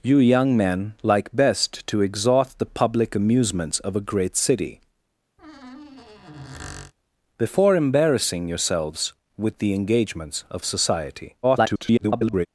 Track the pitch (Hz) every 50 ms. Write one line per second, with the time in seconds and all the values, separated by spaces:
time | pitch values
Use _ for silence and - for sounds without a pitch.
0 | - 120 139 143 127 120 123 127 131 135 127 113 101 92 90 92 101 107 107 _
1 | - 107 104 104 - - - 120 139 131 101 - - - - - - - - 107
2 | 101 95 101 101 101 123 127 131 131 - - - - - - - 123 113 117 117
3 | 113 - - 104 101 107 117 131 123 101 98 90 82 73 - - - 98 95 104
4 | 101 - 98 98 92 92 - - - - 135 101 82 - - _ _ _ _ _
5 | _ _ _ _ _ _ _ _ 359 302 302 277 254 254 262 302 302 285 262 262
6 | 233 214 214 208 196 156 147 139 131 127 131 117 - 50 50 50 - - _ _
7 | _ _ _ _ _ _ _ - 117 - - - 196 202 190 175 151 135 127 143
8 | 160 160 139 107 - - - 87 87 85 85 85 - - 95 85 78 78 78 -
9 | - - - _ _ _ _ - 104 110 - _ 107 104 98 98 101 92 113 120
10 | 110 - - 82 80 73 - - - _ - 92 - - - 95 - - 101 82
11 | 76 69 - - - - _ _ - 127 131 123 110 - 107 - - - 113 117
12 | - 107 117 120 - 113 101 92 85 _